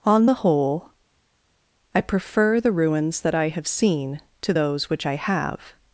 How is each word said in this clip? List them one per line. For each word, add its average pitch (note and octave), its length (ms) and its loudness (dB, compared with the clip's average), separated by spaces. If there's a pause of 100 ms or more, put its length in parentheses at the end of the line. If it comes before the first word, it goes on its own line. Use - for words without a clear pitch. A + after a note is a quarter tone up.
On A3 240 4
the C4 100 4
whole, D3 560 0 (1000)
I F#3+ 80 2
prefer G#3+ 580 0
the A#3 120 0
ruins D#3+ 500 0
that E3 140 0
I D#3+ 140 0
have D#3 180 -6
seen D3 540 -2 (200)
to - 120 -2
those D3 380 -2
which D#3+ 180 -4
I C#3+ 100 -2
have." D3 580 -6 (200)